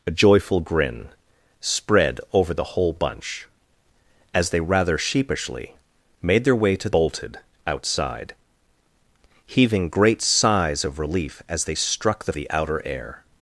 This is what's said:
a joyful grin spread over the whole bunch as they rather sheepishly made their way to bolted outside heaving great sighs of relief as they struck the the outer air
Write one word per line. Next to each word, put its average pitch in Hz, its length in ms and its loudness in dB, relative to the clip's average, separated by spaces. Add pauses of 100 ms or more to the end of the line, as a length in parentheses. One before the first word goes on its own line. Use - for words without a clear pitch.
a 87 40 -4
joyful 98 500 4
grin 69 480 -2 (500)
spread 82 600 2 (140)
over 85 220 2
the - 180 -6
whole 90 200 0
bunch - 540 -6 (840)
as 87 160 2
they 87 100 0
rather 87 380 2
sheepishly - 800 -4 (480)
made 98 200 2
their 131 120 4
way 104 220 2
to 107 120 -6
bolted - 500 0 (280)
outside 67 680 -6 (1080)
heaving 107 440 2
great 104 320 2
sighs 87 640 0
of 71 120 -6
relief 78 520 -4
as - 160 -4
they 80 100 -4
struck - 480 -2
the 92 120 -4
the 73 160 -8
outer 76 360 -2
air 64 380 -10 (180)